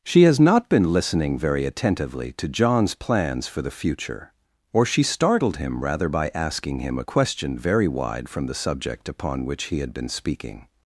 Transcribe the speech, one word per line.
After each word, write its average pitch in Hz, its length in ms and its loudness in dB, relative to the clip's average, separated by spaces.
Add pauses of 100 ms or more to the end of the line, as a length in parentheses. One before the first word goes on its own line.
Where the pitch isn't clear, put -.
She - 200 8
has 156 160 6
not 196 280 6
been 92 240 4
listening 78 460 0
very 69 280 0
attentively 67 680 -2
to - 140 -6
John's 113 480 2
plans 76 520 -2
for - 140 -6
the 67 100 -6
future, - 640 -6 (400)
or 117 120 4
she - 180 0
startled 165 540 0
him 65 260 -4
rather 78 260 -2
by 78 240 0
asking 73 460 -4
him 64 180 -4
a 62 80 -6
question 73 560 -2
very 95 280 2
wide 64 420 -4
from 73 180 -6
the 65 80 -6
subject 67 540 -6
upon 67 360 -6
which 69 200 -6
he 78 140 -4
had 65 140 -6
been 62 160 -8
speaking. 60 600 -8 (200)